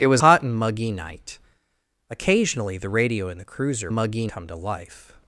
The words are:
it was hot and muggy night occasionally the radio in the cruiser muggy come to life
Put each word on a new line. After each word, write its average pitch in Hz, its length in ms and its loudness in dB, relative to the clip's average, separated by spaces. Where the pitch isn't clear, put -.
it 135 60 4
was 131 160 4
hot 165 180 8
and 120 160 -4
muggy 110 340 -2
night 82 480 -10
occasionally 120 720 0
the 98 100 -6
radio 110 400 2
in 87 80 -8
the 92 80 -16
cruiser 117 480 -4
muggy 110 340 -2
come 92 220 -10
to 85 60 -10
life 87 600 -10